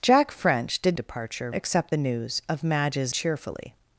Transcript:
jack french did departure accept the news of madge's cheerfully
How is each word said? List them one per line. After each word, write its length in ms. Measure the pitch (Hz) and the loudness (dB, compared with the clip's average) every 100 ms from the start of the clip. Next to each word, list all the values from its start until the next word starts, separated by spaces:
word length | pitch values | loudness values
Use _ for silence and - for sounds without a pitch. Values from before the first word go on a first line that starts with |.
jack 300 | - 262 285 | 8 6 6
french 500 | - 180 123 120 - | 0 2 2 -2 0
did 160 | 185 | 0
departure 560 | 165 - 123 113 - 123 | 0 -6 -10 -8 -8 -6
accept 380 | - - 175 - | -4 0 0 2
the 60 | 156 | 0
news 460 | 135 117 117 - - | 0 -2 -4 -6 -4
of 160 | 156 | -4
madge's 500 | 160 151 147 143 131 | 0 0 0 -2 -2
cheerfully 680 | 127 165 147 - - - _ _ | -2 -2 -2 -6 -10 -12 _ _